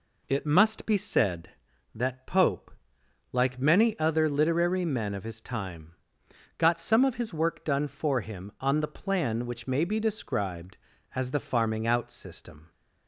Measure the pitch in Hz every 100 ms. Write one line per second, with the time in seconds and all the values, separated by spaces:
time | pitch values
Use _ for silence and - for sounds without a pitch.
0 | _ _ _ 135 151 156 220 - - 208
1 | - 143 104 85 - _ _ _ _ 107
2 | 127 127 - 185 143 90 - - _ _
3 | _ _ _ 123 127 123 139 180 226 208
4 | 156 156 156 143 156 165 175 185 175 127
5 | 104 101 107 - - 120 95 85 80 _
6 | _ _ _ - _ - 165 170 - 226
7 | 262 247 233 156 165 - - 139 147 -
8 | 156 131 101 95 98 _ 135 151 147 -
9 | - 190 135 110 120 120 - 127 175 214
10 | 214 - - 117 98 87 90 - _ _
11 | _ 131 127 143 - 120 113 110 113 120
12 | 120 - 92 - - 78 78 _ _ _